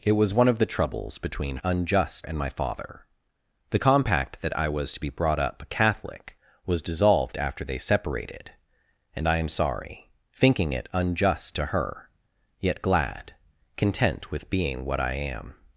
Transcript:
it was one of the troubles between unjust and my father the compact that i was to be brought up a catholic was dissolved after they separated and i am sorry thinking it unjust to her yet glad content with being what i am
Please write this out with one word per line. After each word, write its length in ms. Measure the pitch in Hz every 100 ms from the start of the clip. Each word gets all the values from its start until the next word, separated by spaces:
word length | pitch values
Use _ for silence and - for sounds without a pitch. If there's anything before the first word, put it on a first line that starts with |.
it 100 | 104
was 200 | 107 104
one 140 | 104 123
of 120 | 113
the 60 |
troubles 520 | 110 - 80 55 52 -
between 400 | 76 - 69 65
unjust 640 | 92 90 85 98 82 -
and 160 | - 80
my 120 | 69
father 560 | - 65 53 - - _ _ _ _ _ _ _
the 80 | 104
compact 640 | 135 139 131 80 65 -
that 140 | 82 -
i 100 | 78
was 260 | 73 71
to 80 | -
be 100 | 76
brought 300 | - 80 73
up 220 | 69 -
a 40 | -
catholic 720 | - 110 101 - - - _ _ _ -
was 160 | 87
dissolved 560 | - 82 104 85 65 65
after 260 | 69 -
they 140 | 69 65
separated 720 | - 104 82 60 - - - _ _ _ _ _ _ -
and 120 | 80
i 100 | 82
am 100 | 80
sorry 600 | - 76 53 - - _ _ _
thinking 380 | _ 135 131 80
it 160 | 65 -
unjust 640 | 90 90 87 98 82 - -
to 100 | 73
her 440 | 92 52 - - _ _ _ _ _
yet 220 | 92 -
glad 520 | 92 90 64 - - - _ _ _ -
content 540 | 104 - 113 - -
with 200 | 76 -
being 340 | 95 80 64
what 160 | 67 67
i 140 | 64
am 400 | 67 71 58 - - _